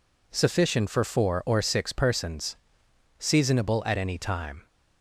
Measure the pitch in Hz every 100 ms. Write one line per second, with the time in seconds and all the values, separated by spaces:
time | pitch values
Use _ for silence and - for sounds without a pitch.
0 | _ _ _ - 135 - 175 123 101 -
1 | 110 - 101 87 - 110 - 110 - -
2 | 127 117 85 78 - - _ _ _ _
3 | _ _ - 151 131 131 104 110 107 98
4 | 95 87 - 87 78 76 _ _ _ _